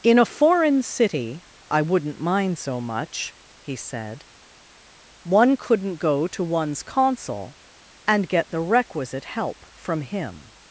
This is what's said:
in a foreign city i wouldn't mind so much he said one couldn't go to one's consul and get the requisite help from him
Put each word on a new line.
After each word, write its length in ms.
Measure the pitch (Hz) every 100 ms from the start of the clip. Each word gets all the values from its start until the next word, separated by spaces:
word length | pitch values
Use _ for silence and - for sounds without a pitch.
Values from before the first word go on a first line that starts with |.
in 140 | 233 240
a 80 |
foreign 560 | 233 - 302 349 311 277
city 640 | - - 220 147 113 156 - - -
i 140 | 156
wouldn't 360 | 156 180 147 -
mind 380 | 160 196 190
so 240 | 175 - 123
much 560 | 120 113 143 - - - - -
he 160 | -
said 500 | 131 - 120 110 117 - - - - - - - - - -
one 340 | 170 196 247 269
couldn't 400 | - 220 190 165
go 300 | 160 143 170
to 140 | -
one's 400 | 170 165 151 147
consul 760 | - 269 262 254 - 104 92 - - - - - -
and 220 | 214 185
get 240 | 175 -
the 100 | 160
requisite 640 | 165 240 240 156 131 135
help 400 | - - 156 - -
from 300 | - - 160
him 480 | 131 202 131 82 62 - -